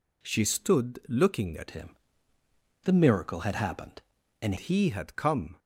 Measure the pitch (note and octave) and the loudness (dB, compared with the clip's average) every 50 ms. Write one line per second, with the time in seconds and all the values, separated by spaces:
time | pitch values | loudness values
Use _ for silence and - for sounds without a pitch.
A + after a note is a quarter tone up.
0 | _ _ _ _ _ - - A#2 G#2+ - - - _ - F#3+ C#3 A#2+ B2 B2 - | _ _ _ _ _ -4 0 0 0 0 -2 -4 _ 2 2 2 2 -2 -8 -14
1 | - - B2 B2 F3 G3+ - - G2+ E2+ D2+ D#2 - - - - D2+ - _ _ | -10 -4 0 2 2 2 2 -2 -6 -6 -6 -10 -12 -12 -12 -14 -14 -14 _ _
2 | _ _ _ _ _ _ _ _ _ _ _ _ _ _ _ _ _ F#3+ F#3 F3+ | _ _ _ _ _ _ _ _ _ _ _ _ _ _ _ _ _ 4 6 8
3 | E3 C#3 G#2+ F2+ E2 - - E2+ E2+ G#2+ F#2+ - G#2+ F2+ D#2+ - - - _ - | 8 6 6 4 0 -6 -8 -4 -4 -4 -2 -2 -2 -4 -4 -8 -14 -16 _ -20
4 | _ _ _ _ _ _ _ _ - G#2+ F#2 - - - F3+ G3+ G3+ E3 G2+ F#2 | _ _ _ _ _ _ _ _ -4 -4 -4 -4 -4 -2 0 2 2 0 0 -4
5 | D2+ - _ - - D3+ D#3 B2 D#2+ D2 E2+ _ _ | -8 -8 _ -2 0 0 0 0 -4 -6 -14 _ _